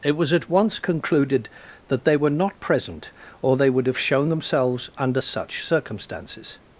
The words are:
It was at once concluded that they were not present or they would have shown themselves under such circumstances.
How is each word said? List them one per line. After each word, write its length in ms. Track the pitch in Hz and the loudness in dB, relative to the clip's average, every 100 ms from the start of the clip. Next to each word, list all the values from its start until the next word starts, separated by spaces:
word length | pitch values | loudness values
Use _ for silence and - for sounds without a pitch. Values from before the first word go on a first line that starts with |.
It 100 | 143 | 0
was 200 | 151 156 | 0 2
at 160 | 165 - | 0 2
once 300 | 180 214 - | 2 2 -2
concluded 720 | - 165 - 151 139 131 110 - - - - | -2 -2 2 2 4 0 -2 -20 -20 -20 -4
that 160 | 131 | 0
they 100 | - | 2
were 140 | 151 147 | 4 2
not 320 | 147 196 - | 2 -2 -2
present 500 | - 139 - 80 - - - - | -2 0 -2 -12 -16 -20 -20 -4
or 160 | 131 131 | 0 4
they 120 | 139 | 4
would 180 | 127 127 | 4 0
have 120 | 127 | -2
shown 300 | - 135 151 | 0 2 2
themselves 600 | 160 - 151 127 123 - - | -2 0 0 0 -2 -8 -4
under 260 | 131 127 | -2 0
such 440 | - 104 - - | -4 -8 -8 -10
circumstances. 920 | - 160 - 104 - 82 110 - 107 - _ | -2 -2 -2 -12 -10 -12 -12 -16 -16 -18 _